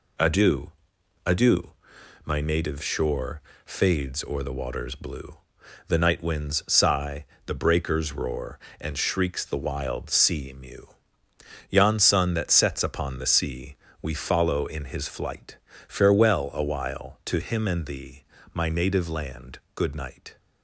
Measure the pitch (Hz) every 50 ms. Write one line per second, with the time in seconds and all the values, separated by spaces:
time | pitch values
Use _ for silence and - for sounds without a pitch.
0 | _ _ _ - 82 82 78 95 104 95 76 65 67 - _ _ _ _ _ _
1 | _ _ _ _ _ - 90 87 120 123 98 - - - _ _ _ - - -
2 | - - - - - - 76 73 73 78 78 82 80 76 69 71 - - - 87
3 | 80 78 71 67 64 65 73 76 _ - - - _ - - - 101 95 85 76
4 | 69 67 65 - - - 73 71 67 67 65 65 64 62 64 62 60 62 64 -
5 | 69 67 67 69 - - - - _ _ _ _ - - - - - - 85 80
6 | 85 85 85 - 82 85 80 76 73 73 71 - - - - - - 85 73 69
7 | 71 73 73 73 - _ - _ _ - 71 67 - 82 85 85 80 - 80 80
8 | 80 73 69 71 64 62 62 62 62 58 - - - - - - - 76 73 71
9 | - - - 95 95 90 - - - - 73 71 73 76 71 71 69 65 62 60
10 | 64 71 - - - - 90 76 67 67 65 65 64 64 65 64 - - - _
11 | _ _ _ _ _ _ _ _ - - - - - _ - 98 98 107 110 107
12 | - - 101 95 90 90 85 82 76 - - - 110 98 - - - - - -
13 | 71 69 65 64 64 - - - 87 71 65 65 64 65 - _ _ - _ _
14 | - 80 76 - - - 87 85 85 82 73 71 67 62 76 76 71 67 71 71
15 | 69 - - - 78 69 67 - - - - _ _ _ - - - _ - -
16 | 101 101 101 101 113 113 95 76 71 71 - 73 76 73 73 69 65 65 67 -
17 | - 69 67 _ _ - - 82 - - 117 110 110 101 90 85 76 69 71 67
18 | 67 67 67 69 _ _ _ - - - _ 85 82 80 82 85 87 95 92 92
19 | 85 85 80 78 73 67 62 64 62 64 64 - _ _ _ - 87 73 69 73
20 | 67 62 - - _ - - _ _ _ _ _